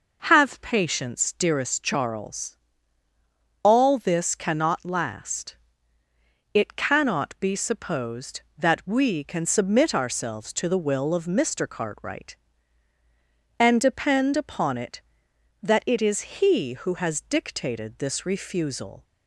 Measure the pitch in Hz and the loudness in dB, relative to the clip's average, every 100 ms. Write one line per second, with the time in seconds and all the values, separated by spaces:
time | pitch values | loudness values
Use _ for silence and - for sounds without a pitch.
0 | _ _ - 320 285 - - 226 165 - | _ _ 6 6 6 -2 -2 0 0 -2
1 | 127 117 - - 175 147 123 - - 147 | -6 -4 -6 0 2 2 -2 -4 -2 0
2 | 120 110 - - - _ _ _ _ _ | 0 -2 -8 -10 -12 _ _ _ _ _
3 | _ _ _ _ _ _ 202 233 269 269 | _ _ _ _ _ _ 4 6 6 2
4 | 196 170 - - - 156 160 175 175 180 | 2 0 0 -4 -4 0 0 -2 -4 -4
5 | 147 98 - 101 - - _ _ _ _ | -4 -8 -10 -10 -10 -18 _ _ _ _
6 | _ _ _ _ _ 208 202 - - 294 | _ _ _ _ _ -10 -10 -6 0 2
7 | 277 160 - - 190 196 - 226 - 151 | 2 -2 -4 -4 -4 -4 -4 -6 -4 -4
8 | 117 117 - - _ - 170 160 - 233 | -4 -8 -12 -16 _ -2 2 2 0 0
9 | 277 160 139 170 165 - 190 220 220 165 | 0 -2 -4 -4 0 0 4 4 4 2
10 | 123 - 120 110 - - 175 185 147 135 | -2 -4 -6 -8 -8 -6 -2 0 0 0
11 | 143 175 170 196 311 - 147 - 110 101 | 0 -2 0 0 0 -2 -6 -4 -8 -6
12 | 95 92 - - _ _ _ _ _ _ | -10 -10 -14 -20 _ _ _ _ _ _
13 | _ _ _ _ _ _ 233 240 269 - | _ _ _ _ _ _ 4 6 4 2
14 | 294 269 269 294 294 - 156 123 120 - | 0 2 2 0 -4 -2 -2 -2 -6 -14
15 | _ _ _ _ _ _ 214 220 - 240 | _ _ _ _ _ _ 0 2 2 2
16 | 214 202 - - 403 302 135 127 - 180 | 2 0 -8 0 2 4 0 -4 -4 -2
17 | 170 151 _ 214 - - 143 113 110 113 | -2 -2 _ -2 -2 -6 -4 -4 -8 -6
18 | 139 - 180 190 - 185 151 123 101 104 | -4 -4 -4 -4 -4 -2 -2 -4 -10 -14
19 | _ _ | _ _